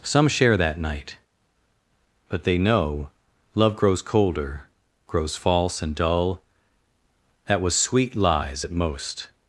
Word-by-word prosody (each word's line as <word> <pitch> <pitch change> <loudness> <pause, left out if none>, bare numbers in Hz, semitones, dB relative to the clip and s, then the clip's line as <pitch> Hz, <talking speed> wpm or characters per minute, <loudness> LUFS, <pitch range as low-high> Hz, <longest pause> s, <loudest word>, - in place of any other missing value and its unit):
Some 150 +1 +4
share 130 -6 +4
that 85 -2 0
night. 75 -4 -7 1.1
But - - -5
they 90 -1 +2
know, 75 -8 +1 0.5
love 110 0 +4
grows 95 -4 +2
colder, 75 -9 -1 0.4
Grows 80 -2 -3
false 90 0 0
and 75 -3 -5
dull, 85 +3 0 1.0
that 100 -2 +1
was 90 -2 0
sweet 125 -1 +3
lies 75 -8 0
at - - -8
most. 85 -5 -5
90 Hz, 125 wpm, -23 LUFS, 75-105 Hz, 1.1 s, Some